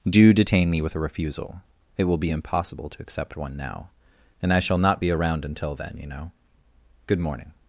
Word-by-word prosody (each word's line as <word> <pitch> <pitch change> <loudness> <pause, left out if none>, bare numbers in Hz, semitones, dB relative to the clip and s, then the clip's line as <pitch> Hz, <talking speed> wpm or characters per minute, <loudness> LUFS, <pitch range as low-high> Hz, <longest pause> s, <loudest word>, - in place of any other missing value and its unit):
Do 110 +3 +10
detain 100 -4 +4
me 80 -2 0
with 80 - -5
a - - -3
refusal; 80 +2 -6 0.4
it 95 - +2
will 90 -1 +2
be 80 +1 -2
impossible 80 0 -4
to - - -15
accept - - -6
one 70 -2 -8
now, 70 -2 -10 0.5
and 90 - +1
I 90 - +5
shall 90 0 +1
not 95 +2 +3
be 90 -1 0
around 80 -2 -1
until 75 0 -6
then, - - -11
you 75 - -13
know. 75 +5 -12 0.7
Good 100 - +1
morning." 75 -7 -6
85 Hz, 205 wpm, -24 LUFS, 75-90 Hz, 0.7 s, Do